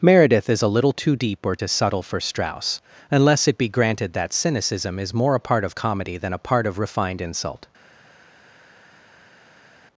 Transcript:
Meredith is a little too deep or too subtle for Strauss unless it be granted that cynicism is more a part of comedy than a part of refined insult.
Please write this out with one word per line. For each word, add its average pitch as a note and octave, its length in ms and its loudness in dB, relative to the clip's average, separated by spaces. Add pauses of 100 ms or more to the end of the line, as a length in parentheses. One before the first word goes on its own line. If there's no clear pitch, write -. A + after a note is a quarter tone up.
Meredith E3 460 6
is A2+ 140 2
a A2+ 40 2
little A#2+ 260 2
too - 220 0
deep A2+ 320 -4
or F#2+ 120 -2
too G2 120 -6
subtle G2 360 -2
for - 180 -6
Strauss - 600 -6 (280)
unless C#3+ 380 4
it C#3+ 100 2
be B2 120 -2
granted A2 440 0
that F2 200 -4
cynicism G2 680 -4
is G2 140 -6
more B2 200 2
a B2+ 60 2
part A2+ 260 0
of F2+ 120 -8
comedy F#2+ 420 -4
than F#2+ 160 -6
a F2+ 40 -6
part A#2+ 280 0
of F#2+ 120 -2
refined F#2+ 440 -4
insult. E2+ 460 -8 (2250)